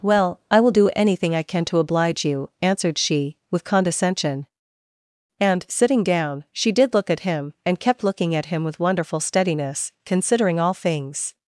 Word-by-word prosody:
"Well, 195 Hz, -3 st, +2 dB
I 210 Hz, -, +7 dB
will 245 Hz, +2 st, +5 dB
do 205 Hz, -3 st, +5 dB
anything 185 Hz, -5 st, +1 dB
I 160 Hz, -, -1 dB
can 170 Hz, +2 st, -3 dB
to 170 Hz, -, -1 dB
oblige 165 Hz, +1 st, +1 dB
you," 140 Hz, -2 st, -3 dB
answered 180 Hz, -3 st, 0 dB
she, 145 Hz, -1 st, 0 dB
with 175 Hz, -2 st, -2 dB
condescension; 175 Hz, -6 st, 0 dB, 0.9 s
and, 190 Hz, -3 st, +2 dB
sitting 240 Hz, -2 st, +3 dB
down, 155 Hz, -6 st, -1 dB
she 225 Hz, -, +1 dB
did 255 Hz, +3 st, +3 dB
look 200 Hz, -3 st, +1 dB
at 165 Hz, -2 st, 0 dB
him, 155 Hz, -6 st, -4 dB
and 180 Hz, 0 st, 0 dB
kept 250 Hz, +2 st, 0 dB
looking 190 Hz, -4 st, -1 dB
at 155 Hz, -1 st, -2 dB
him 165 Hz, -3 st, -3 dB
with 160 Hz, +2 st, -6 dB
wonderful 170 Hz, -3 st, -1 dB
steadiness, 155 Hz, -4 st, -1 dB
considering 185 Hz, -1 st, +1 dB
all 175 Hz, +2 st, +2 dB
things. 150 Hz, -6 st, -4 dB
175 Hz, 170 wpm, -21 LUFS, 155-195 Hz, 0.9 s, I